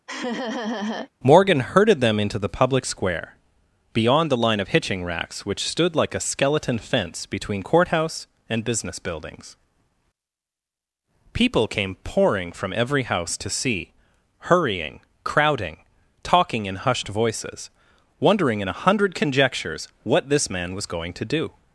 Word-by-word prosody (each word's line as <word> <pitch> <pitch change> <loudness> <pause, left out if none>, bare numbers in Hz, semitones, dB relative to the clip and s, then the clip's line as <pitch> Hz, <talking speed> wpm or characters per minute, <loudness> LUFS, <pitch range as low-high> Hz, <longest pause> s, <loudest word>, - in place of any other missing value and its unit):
Morgan 175 +3 +8
herded 190 - +5
them 110 -3 +3
into 105 +2 -2
the 100 -2 -3
public 130 +2 +1
square - - -4 0.6
beyond 130 +7 +3
the - - +4
line 115 -2 +2
of 100 - -3
hitching 105 - 0
racks 85 -1 -6
which - - -2
stood 170 +2 +1
like - - 0
a - - -3
skeleton 140 -4 0
fence - - -3
between 100 -2 -6
courthouse 160 - +1 0.2
and 110 -1 -3
business 115 -2 -3
buildings. - - -11 1.8
People 240 +1 +2
came 95 -3 -3
pouring 105 - +1
from 95 +1 -7
every 130 +5 0
house 85 -7 -2
to - - -9
see, - - -2 0.5
hurrying, 145 - +1 0.2
crowding, 145 - +1 0.4
talking 170 - +2
in 95 0 -6
hushed 115 +5 -1
voices, 110 +2 -3 0.5
wondering 145 - +3
in 95 - -4
a 90 - -6
hundred 200 0 +3
conjectures 135 -2 0 0.2
what 135 - +1
this 145 -2 +3
man 90 -2 -6
was 100 - -6
going 85 +1 -7
to - - -8
do. - - -2
120 Hz, 140 wpm, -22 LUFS, 100-155 Hz, 1.8 s, Morgan